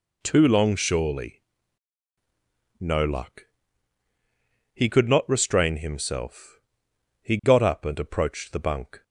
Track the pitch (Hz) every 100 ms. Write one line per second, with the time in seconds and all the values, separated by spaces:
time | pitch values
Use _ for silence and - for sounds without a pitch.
0 | _ _ - 143 156 107 107 98 - 85
1 | 78 69 58 _ _ _ _ _ _ _
2 | _ _ _ _ _ _ _ _ 87 78
3 | 76 67 62 - _ _ _ _ _ _
4 | _ _ _ _ _ _ _ - 117 131
5 | 120 139 - 131 - 98 82 78 78 73
6 | - 65 60 - - _ _ _ _ _
7 | _ _ - 110 - 127 107 73 78 73
8 | 76 - 76 - - 71 78 71 64 -
9 | _